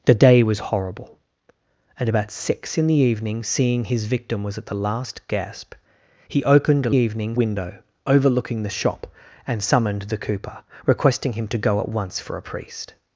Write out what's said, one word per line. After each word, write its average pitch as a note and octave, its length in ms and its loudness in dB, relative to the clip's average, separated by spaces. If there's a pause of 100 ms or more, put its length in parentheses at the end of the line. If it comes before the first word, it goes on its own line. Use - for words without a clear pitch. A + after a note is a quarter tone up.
The B2+ 100 8
day B2 260 8
was A2 160 2
horrible, - 600 -6 (800)
and A#2 100 0
about G#2+ 220 0
six - 440 -6
in D#3+ 120 2
the D#3 140 4
evening, A2+ 420 0
seeing B2 420 0
his A2 200 -2
victim A#2 360 -4
was G2+ 160 -6
at - 80 -10
the - 80 -6
last G#2 540 -4
gasp, G2 480 -8 (520)
he - 160 0
opened C#3+ 440 4
a A#2 80 2
evening A2+ 420 0
window G#2 480 -2 (240)
overlooking C3 560 2
the G2+ 80 -4
shop - 340 -4 (420)
and A2 160 -2
summoned G#2+ 400 0
the G#2 140 -4
cooper, - 460 -6 (240)
requesting B2+ 480 2
him A2 140 -4
to A#2 100 -4
go G#2 220 0
at - 80 -4
once G#2 300 -4
for - 160 -10
a F2 80 -8
priest. - 520 -12 (220)